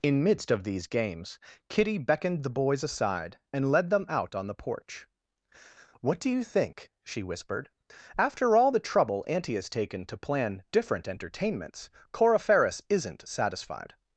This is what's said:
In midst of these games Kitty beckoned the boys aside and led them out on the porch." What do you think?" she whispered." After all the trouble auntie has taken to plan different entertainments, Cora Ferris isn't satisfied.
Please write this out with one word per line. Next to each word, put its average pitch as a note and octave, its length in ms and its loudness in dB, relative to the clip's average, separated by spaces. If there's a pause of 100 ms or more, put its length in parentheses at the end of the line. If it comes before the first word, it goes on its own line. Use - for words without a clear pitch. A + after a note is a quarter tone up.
In C#3+ 200 4
midst F#3+ 260 2
of G#2 140 2
these F#2+ 240 -4
games G2 500 -4 (320)
Kitty G#3+ 300 0
beckoned D#3 420 0
the C#3 80 -2
boys C3+ 340 0
aside F#2+ 540 -2 (160)
and C3+ 180 2
led F3 200 4
them G3 160 2
out A#2 260 -2
on G2 140 -4
the G2+ 80 -8
porch." - 520 -10 (920)
What D3+ 220 -2
do C4+ 80 0
you B3 160 0
think?" - 440 -2 (140)
she - 180 -8
whispered." G2 480 -8 (480)
After A#3 380 2
all B3+ 160 6
the B3 100 2
trouble G#2+ 480 2
auntie D3+ 280 -2
has F#2 140 -4
taken G2 360 -4
to - 100 -10
plan A2 560 -2
different B2+ 360 0
entertainments, G2 840 -6 (220)
Cora A3+ 260 4
Ferris D3+ 520 4
isn't C#3 380 -2
satisfied. F2+ 680 -6 (200)